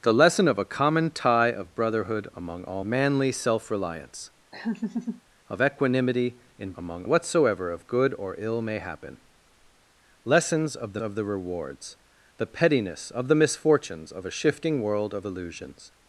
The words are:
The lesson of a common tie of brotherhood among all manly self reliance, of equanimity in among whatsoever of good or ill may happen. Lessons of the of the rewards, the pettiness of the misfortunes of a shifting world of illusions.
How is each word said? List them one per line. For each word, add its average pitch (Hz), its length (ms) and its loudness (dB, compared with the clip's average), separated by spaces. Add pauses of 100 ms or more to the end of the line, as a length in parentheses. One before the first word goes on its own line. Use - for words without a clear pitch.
The 113 100 6
lesson 165 340 6
of 117 100 2
a 98 80 -2
common 156 460 2
tie 117 400 4
of 95 240 -10
brotherhood 110 600 -2
among 87 280 -10
all 95 220 -6
manly 135 480 0
self - 380 -2
reliance, 85 580 -6 (1200)
of 98 120 -6
equanimity 127 760 2 (200)
in 95 180 -10
among 87 320 -10
whatsoever 117 640 2
of - 160 -12
good 127 260 0
or 95 240 -8
ill 113 220 -4
may 110 180 -4
happen. 73 380 -12 (1040)
Lessons 156 540 2
of 107 160 -10
the 113 80 -6
of 104 140 -6
the 107 100 -2
rewards, 90 720 -6 (400)
the 110 80 -2
pettiness 120 640 0
of 127 180 -6
the 151 80 6
misfortunes 147 760 2
of 92 160 -10
a 90 40 -6
shifting 151 520 0
world 104 320 -2
of 98 100 -6
illusions. 87 680 -10 (160)